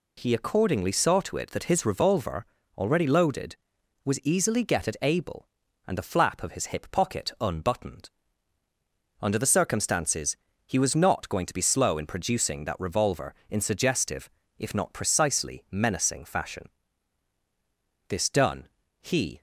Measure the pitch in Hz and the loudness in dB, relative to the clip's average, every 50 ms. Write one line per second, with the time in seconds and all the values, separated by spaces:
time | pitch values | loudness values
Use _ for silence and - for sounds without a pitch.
0 | _ _ _ - - 123 117 110 - - - 214 220 208 151 104 90 92 98 - | _ _ _ -6 0 0 0 0 0 0 2 4 4 4 2 2 2 0 0 2
1 | - 165 180 196 - - - 67 60 - - - - - 175 165 - 110 95 - | 2 4 4 2 2 -2 -6 -6 -6 -4 -6 -6 0 0 0 2 2 0 2 4
2 | - 190 202 160 113 - 65 80 - _ _ _ _ _ _ - 95 107 143 175 | 4 4 4 2 0 -4 -6 -8 -10 _ _ _ _ _ _ -4 0 0 2 2
3 | 170 131 139 170 180 151 - - - - - _ _ _ _ _ _ _ _ _ | 4 4 4 4 4 2 0 -4 -10 -10 -14 _ _ _ _ _ _ _ _ _
4 | _ 135 139 127 _ 143 170 190 170 220 226 247 233 - - 104 - 113 107 - | _ -2 -2 0 _ 0 2 2 2 2 2 0 0 2 0 0 0 -4 -4 0
5 | - 139 165 180 139 - - - _ _ _ _ _ _ _ _ _ - 92 87 | 0 0 0 0 -2 -6 -12 -14 _ _ _ _ _ _ _ _ _ -6 -6 -6
6 | - - - 170 160 107 - - - 85 - 92 - - - - - - - - | -6 -2 2 2 2 2 0 -6 -10 -8 -6 -8 -6 -6 -6 -8 -8 -2 2 2
7 | 190 - - - - - - _ 120 101 82 80 80 120 120 - - - 62 98 | 2 2 0 -8 -8 -8 -6 _ -2 -2 -2 0 0 -2 -2 -2 -8 -16 -16 -16
8 | - - _ _ _ _ _ _ _ _ _ _ _ _ _ _ _ _ _ _ | -20 -20 _ _ _ _ _ _ _ _ _ _ _ _ _ _ _ _ _ _
9 | _ _ _ _ - 104 101 - 135 - - 190 170 - 123 107 - - 104 87 | _ _ _ _ -2 0 0 2 2 2 4 2 2 2 0 -2 0 0 -2 -2
10 | 80 - - 82 73 - - _ _ _ _ _ _ _ - 131 135 131 - 156 | 0 -2 -4 -2 -4 -6 -6 _ _ _ _ _ _ _ 0 2 2 2 4 4
11 | 175 190 139 - - - - 95 87 - - 92 - - - 135 131 107 82 76 | 4 4 4 2 -2 -4 -2 -2 -2 -2 -4 -2 0 0 2 2 2 2 2 -2
12 | 78 - - 90 82 - 120 117 - - 76 71 76 80 - - 92 90 85 107 | -4 -6 -8 -6 -2 -2 0 0 0 -2 -4 -6 -6 -8 -6 -6 -6 -2 0 2
13 | 107 101 90 - 67 69 - _ _ _ - 107 - - 107 - - 127 127 - | 2 2 0 -2 -8 -12 -14 _ _ _ -4 -4 -2 -2 -2 0 2 0 2 0
14 | - - - 65 - - _ _ _ _ _ _ - - - 104 92 - - - | -2 -4 -4 -10 -10 -14 _ _ _ _ _ _ -8 -4 -2 -4 -4 -4 -6 -4
15 | - - - - 156 143 - - - 64 64 - _ _ - 98 113 117 95 85 | -2 0 2 2 2 2 2 -2 -4 -4 -8 -14 _ _ -2 0 0 0 0 0
16 | - - - 69 - - - 90 - - - - - - _ _ _ _ _ _ | -2 -2 -2 -4 -14 -6 -6 -6 -6 -6 -10 -14 -14 -18 _ _ _ _ _ _
17 | _ _ _ _ _ _ _ _ _ _ _ _ _ _ _ _ _ _ _ _ | _ _ _ _ _ _ _ _ _ _ _ _ _ _ _ _ _ _ _ _
18 | _ _ 107 90 - - - 143 135 95 67 67 67 _ _ _ _ _ _ _ | _ _ -4 -2 -2 2 4 4 4 4 0 -4 -12 _ _ _ _ _ _ _
19 | _ - 185 160 101 71 60 - | _ -2 0 0 0 -2 -4 -10